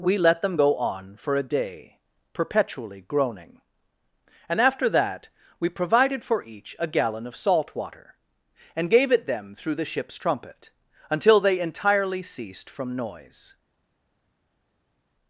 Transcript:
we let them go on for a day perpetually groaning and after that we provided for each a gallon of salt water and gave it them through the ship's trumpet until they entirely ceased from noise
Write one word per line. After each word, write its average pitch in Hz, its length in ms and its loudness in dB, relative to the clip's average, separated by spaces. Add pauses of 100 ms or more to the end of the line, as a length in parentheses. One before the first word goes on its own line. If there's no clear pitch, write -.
we 185 160 2
let 170 240 4
them 190 160 -2
go 143 220 4
on 98 400 -4
for 143 180 -4
a 139 80 0
day 107 560 -6 (340)
perpetually 131 680 -2
groaning 117 580 -4 (840)
and 175 140 -2
after 254 280 2
that 117 380 0 (320)
we 170 100 -2
provided 233 540 2
for 220 180 0
each 110 380 -16
a 165 80 -2
gallon 120 400 -2
of 120 80 -12
salt 175 400 0
water - 400 -10 (640)
and 170 120 -2
gave 247 220 6
it - 160 2
them 101 280 -6
through 156 200 -6
the 147 160 -4
ship's - 260 -6
trumpet - 540 -6 (400)
until 202 320 6
they 190 180 2
entirely 190 600 0
ceased - 480 -6
from 127 260 -8
noise 87 600 -8 (1700)